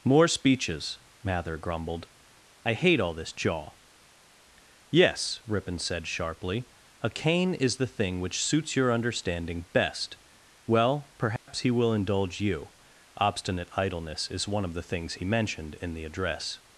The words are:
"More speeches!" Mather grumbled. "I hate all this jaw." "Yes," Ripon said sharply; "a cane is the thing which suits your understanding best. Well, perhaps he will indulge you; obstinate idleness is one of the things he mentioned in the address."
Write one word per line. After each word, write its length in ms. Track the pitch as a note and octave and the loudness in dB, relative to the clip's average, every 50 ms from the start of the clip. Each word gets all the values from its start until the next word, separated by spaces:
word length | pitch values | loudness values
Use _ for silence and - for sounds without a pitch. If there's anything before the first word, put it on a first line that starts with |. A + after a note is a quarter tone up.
| _ | _
"More 240 | B2 C3+ D#3 E3 | 6 8 8 8
speeches!" 680 | D#3+ - - - C#3 C3 - - - E2 D2 - - - - - - - - | 6 4 2 4 4 4 4 2 -4 -4 -6 -6 -10 -10 -12 -16 -20 -20 -6
Mather 360 | - F#2+ F#2 F2 E2+ E2+ D#2+ | -2 -2 -2 0 -2 -4 -6
grumbled. 500 | D#2+ E2+ F2+ E2+ D#2+ E2 E2+ E2 E2 D#2+ - - - - - - - - - - - - | -6 -4 -6 -4 -4 -4 -6 -6 -8 -8 -14 -20 -20 -20 -20 -20 -20 -20 -20 -20 -4 -2
"I 80 | A#2 | -2
hate 300 | A2+ G#2+ C#3+ F#3 E3+ B2 | 0 4 4 4 4 4
all 120 | F#2+ E2+ D#2+ | 2 0 -2
this 200 | D#2+ D#2+ - - | -6 -10 -10 -10
jaw." 400 | - - G#2 E2+ D#2 D2 - - - - - - - - - - - - - - - - - - - - - - - - - | -2 -2 -2 -2 -2 -6 -10 -16 -20 -20 -20 -20 -20 -20 -20 -20 -20 -20 -20 -20 -20 -20 -20 -20 -20 -20 -20 -20 -20 -8 2
"Yes," 520 | - E3 F3+ G2+ - - - - - - - | 4 6 6 6 4 -2 -6 -6 -6 -8 -4
Ripon 320 | A2+ G#2+ F#2+ - - F2 | -2 -2 -2 -2 -4 -6
said 300 | E2 - - F2+ E2 E2 | -4 -4 -4 -4 -4 -4
sharply; 640 | - - - F2 E2 E2 - - F2+ F#2 A#2+ B2 - - - - - - - | -6 -6 -4 -4 -4 -4 -6 -4 -2 -2 -2 -4 -8 -18 -20 -20 -20 -10 -4
"a 80 | - A2+ | -4 -4
cane 440 | - - - D#3 E3+ F3 F#3 F#3 - | -4 0 0 2 2 4 2 0 2
is 240 | - C3+ B2 - | 2 0 0 2
the 100 | - C3 | 0 -4
thing 340 | A#2+ - - G#2+ F2+ F2+ F2+ | -4 0 -2 -2 0 0 -2
which 200 | F2+ F2+ - - | -4 -4 -4 -4
suits 360 | - - D3 D#3 D#3 - - | 0 2 0 0 0 0 0
your 160 | C3 C3 B2 A#2 | 2 4 4 2
understanding 720 | A#2 A#2 A#2+ A2+ - - F#2+ F2 E2+ E2+ E2+ E2+ E2+ E2 - - | 2 0 -2 -4 -2 -4 -2 -2 -2 -4 -4 -6 -8 -8 0 2
best. 420 | B2+ G2+ D2 - - - - - - - - - - - - - - - | 2 2 2 -2 -6 -8 -8 -10 -20 -20 -20 -20 -20 -20 -20 -20 -14 0
Well, 440 | - A2+ A2+ A#2 B2 C#3 D3 C#3 - - | 4 4 6 6 4 2 0 -4 -10 -6
perhaps 440 | - - A2+ A2+ - - - - - | -2 -2 -2 -2 -4 -8 -10 -10 -2
he 100 | - B2+ | 0 2
will 220 | A#2+ A#2+ A#2+ A2+ A2+ | 4 4 4 4 4
indulge 460 | G#2+ G2 F#2+ G2+ G2 G2 F2+ F2 - | 2 2 2 2 2 0 -2 -2 -2
you; 300 | G2+ G#2 F2 C#2+ C#2 - - - - - - - - - - | -2 0 0 -2 -6 -12 -18 -20 -20 -20 -20 -20 -20 -20 -2
obstinate 600 | - G2+ G#2 G2+ - - - F#2 F2+ F2 - - | 2 2 2 2 0 -4 -2 -2 -2 -4 -4 -2
idleness 540 | - G2 G2 F2 E2+ E2 D#2 F2 - - - | -2 -2 0 -2 -4 -6 -8 -6 -6 -6 -6
is 160 | - F#2 - | -4 -6 -4
one 160 | G#2 G2+ G#2 G2 | -2 -2 -2 -2
of 100 | F2 E2 | -2 -4
the 100 | F2 E2+ | -6 -6
things 320 | - F#2+ F2 E2 E2 - | -4 -6 -4 -4 -6 -8
he 100 | - F2+ | -6 -2
mentioned 500 | F#2+ A2 A#2 A2 G#2 - - D#2+ D2+ - | 0 0 0 0 0 -4 -8 -10 -12 -10
in 200 | - - F2 D#2+ | -8 -8 -8 -6
the 100 | D#2+ D#2+ | -8 -10
address." 560 | D#2 D#2 F#2+ F#2+ E2+ D2+ - - - - - - - - | -8 -6 -4 -2 -2 -2 -4 -6 -10 -12 -14 -18 -20 -20